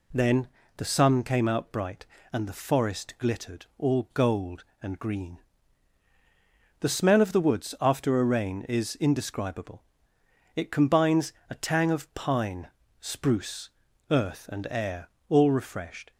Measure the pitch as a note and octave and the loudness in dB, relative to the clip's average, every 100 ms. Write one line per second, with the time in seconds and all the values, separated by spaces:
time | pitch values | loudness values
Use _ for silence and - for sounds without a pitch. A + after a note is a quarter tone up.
0 | _ B2 A#2+ B2+ B2 _ _ - - - | _ 0 2 2 0 _ _ -10 -4 4
1 | C3+ C3 A#2 B2+ A2+ A2+ - A2 F#2 - | 4 4 0 0 0 -2 -4 -8 -8 -10
2 | - - _ A#2+ G2+ - - C#3 A2 G2 | -20 -20 _ -6 -6 -10 0 0 2 -4
3 | - - A#2+ G#2+ - F2 - _ C#3+ C3 | -12 -4 -4 -4 -10 -18 -20 _ 0 0
4 | A#2 - A#2+ G#2+ F2+ F2+ - _ G2+ F#2 | -2 0 2 0 -6 -12 -18 _ -10 -8
5 | A2 G2+ F2+ F2 _ _ _ _ _ _ | -6 -6 -8 -16 _ _ _ _ _ _
6 | _ _ _ _ _ _ _ _ D3 - | _ _ _ _ _ _ _ _ -4 2
7 | F#3 G#3+ G3+ F#3+ D#3+ A2 - - C3+ C3+ | 6 6 6 4 2 2 -4 0 0 2
8 | C#3+ B2+ B2 A#2+ G2 F#2+ - A#2 A2 - | 0 2 2 2 -2 -6 -4 -2 -2 0
9 | D3 C#3 - - G2 F#2 - F2 _ _ | 0 0 -2 -6 -6 -8 -14 -18 _ _
10 | _ _ _ _ _ - E3 - C#3+ D#3+ | _ _ _ _ _ -8 -4 2 4 4
11 | D#3+ D#3+ D#3 _ _ - - D#3+ E3 D#3+ | 4 2 0 _ _ -12 -4 0 0 0
12 | - - - C3 G#2+ F2+ E2+ _ _ _ | -4 -8 -2 -2 -2 -6 -14 _ _ _
13 | - - C#3+ G#2+ - - - _ _ _ | -14 -4 0 0 -2 -14 -16 _ _ _
14 | _ C#3+ G2 - - - G2 A#2 G#2 F2 | _ 0 0 -8 -12 -10 -6 -6 -6 -8
15 | E2+ _ _ D3 D3 C3+ - G#2 E2 - | -14 _ _ 4 4 2 -2 -12 -12 -16
16 | - | -20